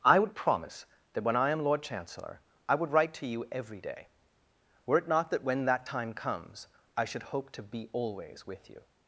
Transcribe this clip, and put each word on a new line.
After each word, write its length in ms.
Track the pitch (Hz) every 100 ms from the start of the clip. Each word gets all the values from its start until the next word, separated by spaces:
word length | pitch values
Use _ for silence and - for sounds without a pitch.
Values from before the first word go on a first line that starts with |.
I 160 | 127 175
would 140 | 214
promise 520 | - - 101 78 - - _ _
that 100 | 117
when 120 | 110
I 160 | 120 135
am 120 | 156
Lord 200 | 143 147
Chancellor 580 | - 104 87 - - - _ _ -
I 80 |
would 160 | 143 165
write 220 | 156 160
to 120 | 160 131
you 180 | 117 120
every 300 | 127 110 101
day, 260 | 78 - - _ _ _ _ _ _ _
were 120 | - 156
it 100 | 170
not 240 | 160 165
that 120 | 165
when 220 | 131 131
that 220 | 131 127
time 280 | - 135 117
comes 540 | 110 139 92 85 - - _ _
I 100 | -
should 180 | 113 123
hope 280 | - 139 135
to 120 | -
be 260 | 104 120 110
always 540 | 123 117 95 80 - -
with 220 | 95 -
you. 120 | - _ _